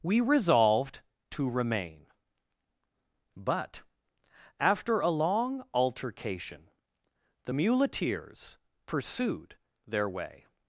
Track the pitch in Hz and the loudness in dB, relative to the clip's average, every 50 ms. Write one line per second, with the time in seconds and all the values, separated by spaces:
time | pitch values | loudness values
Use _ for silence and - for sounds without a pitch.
0 | - 170 202 233 240 240 294 285 196 170 143 117 113 107 107 113 135 135 - - | 0 0 0 2 4 4 2 4 6 6 6 8 8 6 6 4 0 -2 -10 -20
1 | _ _ _ _ _ _ - - 139 127 120 127 120 117 113 104 90 82 80 76 | _ _ _ _ _ _ -4 -2 -2 0 0 0 0 0 0 -2 -2 -6 -10 -18
2 | 73 _ _ _ _ _ _ _ _ _ _ _ _ _ _ _ _ _ _ _ | -20 _ _ _ _ _ _ _ _ _ _ _ _ _ _ _ _ _ _ _
3 | _ _ _ _ _ _ _ - 98 123 156 185 - - - - - _ _ _ | _ _ _ _ _ _ _ -8 -4 -2 -2 -2 -4 -8 -14 -20 -20 _ _ _
4 | _ _ _ _ _ _ _ - - - _ _ - 175 202 190 - - 233 196 | _ _ _ _ _ _ _ -20 -20 -20 _ _ 2 2 2 2 0 -2 0 2
5 | 151 175 165 151 151 175 196 220 240 254 269 262 - _ - 127 127 127 123 - | 2 0 2 2 0 0 0 0 -2 -2 -6 -8 -10 _ 0 2 2 2 0 -4
6 | - 123 - - - 113 95 90 - - 82 73 80 _ _ _ _ _ _ _ | -8 -8 -8 -6 -6 -6 -6 -6 -8 -12 -14 -16 -20 _ _ _ _ _ _ _
7 | _ _ _ _ _ _ _ _ _ - 131 139 165 220 247 254 277 - - - | _ _ _ _ _ _ _ _ _ -4 -2 0 2 2 2 2 2 0 -2 -4
8 | 185 131 101 82 73 73 73 - - - - _ _ _ _ _ _ - - 147 | -2 -2 -2 -4 -6 -14 -18 -18 -18 -18 -18 _ _ _ _ _ _ -6 -4 -4
9 | - - - - 247 226 127 80 80 _ - _ _ _ _ _ _ 113 110 104 | -4 -4 -4 -2 -2 -2 -2 -4 -8 _ -20 _ _ _ _ _ _ -4 -2 0
10 | 104 101 90 92 85 71 71 69 _ _ _ _ _ | 0 -2 -4 -6 -8 -8 -12 -20 _ _ _ _ _